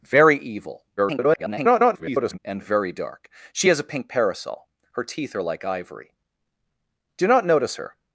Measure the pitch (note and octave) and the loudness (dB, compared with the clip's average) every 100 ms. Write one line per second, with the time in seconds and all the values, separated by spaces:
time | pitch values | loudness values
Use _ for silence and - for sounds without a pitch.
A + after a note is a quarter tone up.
0 | _ C#3 D#3 C#3+ C#3+ G#2 - - _ - | _ 6 6 4 -2 -10 -10 -16 _ -2
1 | G2+ C3 C#3 E3 - B2+ D3 A#3+ A#3+ F#3+ | 0 2 2 2 -2 0 2 4 2 0
2 | E3 B2 A#2 - - G2 G2+ G#2 F#2+ E2 | -4 -2 -2 -6 -10 -10 -2 -2 -2 -6
3 | C#2+ - - - - - F#3 D#3+ - C#3+ | -10 -10 -20 -20 -14 0 2 2 -2 -8
4 | - B2+ G#2+ E2+ - - _ _ _ - | -4 0 0 -2 -10 -12 _ _ _ -10
5 | - - C3+ G#2+ E2+ E2 F#2+ F#2 F2+ - | -10 -8 -8 -6 -6 -6 -6 -8 -8 -18
6 | - _ _ _ _ _ _ _ _ _ | -20 _ _ _ _ _ _ _ _ _
7 | _ - F#3 B3+ F3+ D#3 A#2 - - _ | _ -2 2 2 4 2 0 -6 -14 _
8 | _ | _